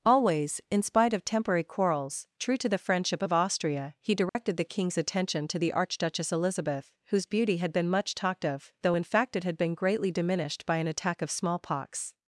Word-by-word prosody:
Always, 180 - +4
in 205 0 +4
spite 225 +2 +4
of 200 -4 0
temporary 215 -6 +1
quarrels, 155 -6 -1
true 250 +2 +1
to 250 -1 -1
the 195 -3 +1
friendship 180 -1 0
of 195 -1 -1
Austria, 160 -5 +1
he 210 - +1
directed 200 0 -1
the 170 - +1
king's 180 0 -3
attention 170 -3 0
to 175 - -2
the 170 -1 +2
Archduchess 170 -1 -1
Elizabeth, 165 -5 -1 0.2
whose 195 -3 +1
beauty 210 -1 +2
had 175 -1 -2
been 175 +1 +1
much 190 +3 +1
talked 185 -2 -2
of, 140 -3 -4
though 180 -2 +3
in 170 0 +2
fact 220 +8 +2
it 190 - -1
had 175 -2 -2
been 170 -1 +1
greatly 190 +3 +1
diminished 170 -3 -2
by 165 - +2
an 160 0 -1
attack 170 +2 -2
of 160 - -3
smallpox. 175 -6 -3
180 Hz, 200 wpm, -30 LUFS, 165-195 Hz, 0.2 s, Always